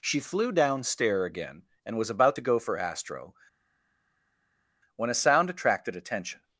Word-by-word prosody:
She 145 - 0
flew 215 - -2
down 135 - +2
stair 95 -5 +1
again, 90 - -10 0.2
and 115 - -7
was 110 0 -2
about 130 +4 +4
to - - -7
go 120 -2 +2
for - - -5
Astro, - - -7 1.6
when 115 - -2
a 120 - -1
sound 170 +8 +5
attracted 180 - -1
attention. - - -8
130 Hz, 155 wpm, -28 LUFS, 115-165 Hz, 1.6 s, sound